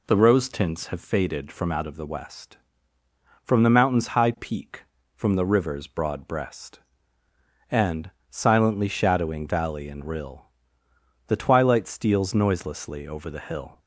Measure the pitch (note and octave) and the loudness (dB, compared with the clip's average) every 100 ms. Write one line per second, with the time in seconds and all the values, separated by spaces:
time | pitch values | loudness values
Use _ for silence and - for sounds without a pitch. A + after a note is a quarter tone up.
0 | - G2+ A2 C3 B2 - F2 E2 - F2 | 2 6 6 6 2 -4 -4 -4 -8 -10
1 | - G#2 F2+ D2 C#2+ - F2 D#2 D#2 D#2 | -2 -2 0 -4 -10 -6 -4 -2 -6 -10
2 | D2+ D2 C2+ - - - _ _ _ _ | -8 -10 -10 -20 -20 -20 _ _ _ _
3 | _ _ _ _ - A#2+ A#2 A#2+ C3 B2 | _ _ _ _ 0 4 6 6 6 2
4 | A2 A#2+ A#2+ A#2+ - G#2+ - - _ _ | 0 2 2 0 -8 -8 -8 -20 _ _
5 | _ _ G#2 F#2+ F#2 G2+ D#2 C#2+ C#2+ - | _ _ 0 0 2 2 0 -8 -8 -4
6 | D#2 C#2+ C#2 D#2+ C#2 - - - _ _ | -4 -4 -6 -8 -8 -14 -20 -20 _ _
7 | _ _ _ _ _ _ _ A#2 G2 D#2+ | _ _ _ _ _ _ _ 0 0 -2
8 | E2 _ _ - A#2 A2+ A2 G2+ G2+ - | -10 _ _ -2 2 4 4 0 -4 0
9 | G2+ F2+ E2 D#2 D2+ E2+ E2 D2+ D2 C#2+ | 2 2 0 -6 -4 -2 -2 -6 -10 -10
10 | C#2+ D#2+ C#2 C2+ _ _ _ _ _ _ | -8 -8 -8 -14 _ _ _ _ _ _
11 | _ _ _ G#2+ - B2+ C3 A#2 - - | _ _ _ -2 4 4 6 2 0 -2
12 | A2 G2+ F#2+ G#2+ G#2 F2+ D#2 D2+ - D2 | 0 2 2 2 2 0 -4 -12 -12 -12
13 | D2 D2+ D#2 D2 - D#2 C2 - | -10 -10 -10 -12 -8 -8 -10 -18